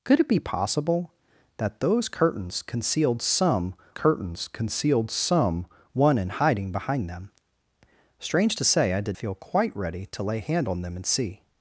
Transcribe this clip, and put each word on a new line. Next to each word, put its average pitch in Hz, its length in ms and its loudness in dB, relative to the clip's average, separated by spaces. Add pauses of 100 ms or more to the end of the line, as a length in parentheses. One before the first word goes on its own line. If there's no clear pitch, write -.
Could 294 160 6
it 330 80 4
be 208 120 2
possible 156 720 -2 (460)
that 104 220 -4
those 226 300 0
curtains 98 520 -2
concealed 123 600 -2
some 95 540 2 (160)
curtains 101 540 -2
concealed 113 640 0
some 90 560 0 (260)
one 139 240 6
in 92 120 0
hiding 101 420 0
behind 98 380 -2
them? 90 220 -12 (880)
Strange 202 360 0
to - 100 -4
say 110 300 4
I 98 60 2
did 104 180 -4
feel 101 180 -6
quite - 400 -2
ready 90 380 -4
to - 100 -6
lay 110 160 -2
hand 151 300 -2
on 90 120 -2
them 87 140 -6
and 90 100 -8
see. 101 360 -4 (200)